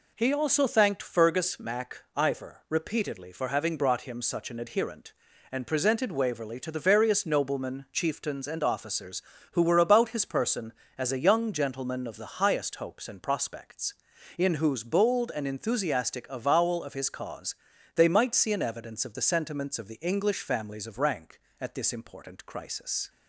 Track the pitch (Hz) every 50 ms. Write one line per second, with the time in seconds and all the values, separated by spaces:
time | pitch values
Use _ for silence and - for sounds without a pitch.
0 | _ _ _ - 226 262 285 285 302 285 - - 285 240 - 226 208 202 202 -
1 | - - - 175 165 165 160 185 175 - - - - 113 120 123 123 _ - -
2 | _ _ _ 139 156 151 - - 101 85 - - _ _ 156 160 156 - 208 233
3 | 202 143 110 95 90 92 - - 131 123 135 143 147 170 165 139 143 131 123 117
4 | - 135 117 120 120 - - 113 - - 120 117 120 117 - 196 160 95 80 76
5 | _ - _ _ _ _ _ _ _ - - 131 123 - 160 151 151 208 226 226
6 | 262 214 170 135 131 127 120 110 113 107 117 131 - 160 151 156 - 185 202 214
7 | 220 220 208 - - 160 151 147 143 131 139 135 131 127 131 135 135 _ _ -
8 | - 165 147 - - 151 139 139 131 139 156 165 156 123 113 104 - 107 - -
9 | 98 92 92 - _ - - - - _ _ 175 170 165 170 175 175 156 202 226
10 | 240 - - 220 - _ - 147 123 - - 127 113 113 - _ - _ _ -
11 | 131 120 135 127 139 180 214 226 233 226 175 151 143 135 127 131 131 127 127 127
12 | 127 117 104 107 110 98 - - 190 202 185 117 98 - - - 117 90 - -
13 | - - 104 92 - - 139 135 - - - - - _ - - - - - _
14 | _ _ _ - - - - - 180 190 165 135 160 151 139 113 107 117 135 180
15 | 214 240 254 247 240 220 - 147 143 139 135 135 - 214 247 226 196 165 139 127
16 | 123 - - 127 - - 135 123 113 139 151 170 175 175 175 175 - 143 - 135
17 | 135 - - - 117 90 73 71 92 - - _ _ _ _ _ - _ _ -
18 | 170 165 170 208 247 247 - - - 226 208 196 143 113 113 117 110 117 110 -
19 | - 120 - - - - 180 165 156 - 151 143 139 143 - - 104 101 113 -
20 | 160 175 196 202 196 208 196 - - - 131 113 107 104 104 107 101 113 104 123
21 | 139 147 120 85 80 _ - _ _ _ _ _ 135 123 _ 131 113 - - 113
22 | 113 - - 85 - - 92 - - - - - - - - - - - - -
23 | - - _ _ _